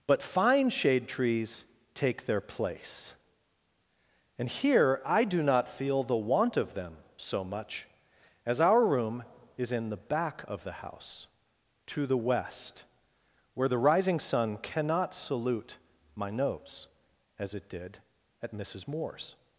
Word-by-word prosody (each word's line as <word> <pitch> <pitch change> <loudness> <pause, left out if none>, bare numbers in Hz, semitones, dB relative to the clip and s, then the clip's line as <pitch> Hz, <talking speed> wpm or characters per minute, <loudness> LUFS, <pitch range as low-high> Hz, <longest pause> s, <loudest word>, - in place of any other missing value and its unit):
But 140 - +5
fine 255 +7 +5
shade 130 - +3
trees 115 -4 -1 0.3
take - - -1
their - - +1
place, - - -6 1.2
and 120 - -3
here 185 - +4
I 230 +3 +5
do 175 -5 +1
not 130 -4 +4
feel 135 0 -1
the - - 0
want 165 - +2
of - - -1
them 85 -4 -8 0.2
so 95 - -3
much, 105 +3 -7 0.6
as 120 +6 +1
our 225 +7 +8
room 120 - 0 0.3
is 125 -1 -3
in 115 -2 -2
the 105 - -5
back - - -3
of - - -8
the - - -7
house, - - -10 0.6
to 145 -1 -2
the 130 -1 +2
west, 120 +1 -2 0.7
where 130 +1 +2
the 125 -2 +1
rising 165 +6 +5
sun 110 -5 0
cannot 160 - -1
salute 125 -4 -3 0.4
my 100 -1 -4
nose 135 +6 -4 0.5
as 100 0 -6
it 100 - -9
did 90 0 -11 0.4
at - - -8
Missus 100 -2 -8
Moore's. 155 +3 -6
125 Hz, 140 wpm, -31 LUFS, 110-155 Hz, 1.2 s, our